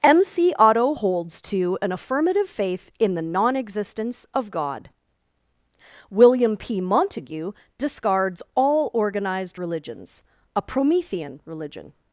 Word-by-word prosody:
M. 300 Hz, +5 st, +8 dB
C. 360 Hz, -3 st, +4 dB
Otto 230 Hz, +6 st, +6 dB
holds 175 Hz, -, -2 dB
to 185 Hz, -2 st, -1 dB
"An 200 Hz, -2 st, -2 dB
affirmative 335 Hz, -, 0 dB
faith 190 Hz, -, -5 dB
in 220 Hz, -4 st, +2 dB
the 165 Hz, -, -4 dB
non 190 Hz, +10 st, +1 dB
existence 220 Hz, 0 st, -3 dB
of 265 Hz, -5 st, -2 dB
God." 145 Hz, -7 st, -6 dB, 1.2 s
William 240 Hz, +1 st, +6 dB
P. 200 Hz, -1 st, -5 dB
Montague 185 Hz, -, -1 dB, 0.3 s
discards 190 Hz, -9 st, 0 dB
all 290 Hz, +4 st, +3 dB
organized 195 Hz, -4 st, -2 dB
religions 170 Hz, -3 st, -7 dB, 0.3 s
a -, -, 0 dB
"Promethean 260 Hz, -, -2 dB
Religion." 160 Hz, -2 st, -13 dB
205 Hz, 120 wpm, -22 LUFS, 180-260 Hz, 1.2 s, M